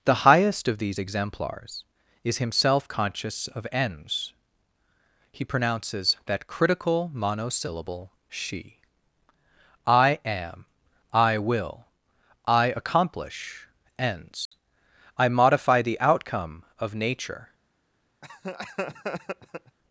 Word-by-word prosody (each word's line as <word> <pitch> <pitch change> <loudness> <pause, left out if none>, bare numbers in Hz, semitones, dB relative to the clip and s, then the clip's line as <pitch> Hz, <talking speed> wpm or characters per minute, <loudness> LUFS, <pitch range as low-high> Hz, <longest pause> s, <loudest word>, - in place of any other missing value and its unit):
The 125 -7 +3
highest 180 +8 +7
of 115 -4 0
these 100 -2 -4
exemplars 100 0 -6 0.4
is 120 0 -1
himself 135 +3 +3
conscious 105 0 -4
of 115 -3 -9
ends. 120 - -3 1.0
He - - -7
pronounces 115 -6 0
that 100 -1 -4
critical 170 0 +1
monosyllable/. 100 -6 -4 0.2
she - - -8 1.1
I 130 +5 +6
am, 90 -6 -6 0.5
I 115 -1 +5
will, 105 -2 -3 0.6
I 120 +1 +5
accomplish 165 +6 -2 0.3
ends. - - -5 0.6
I 125 - +5
modify 125 +1 +5
the 115 -1 -3
outcome 85 0 0 0.2
of 110 -1 -5
Nature. 115 +4 -4
115 Hz, 85 wpm, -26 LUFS, 100-130 Hz, 1.1 s, highest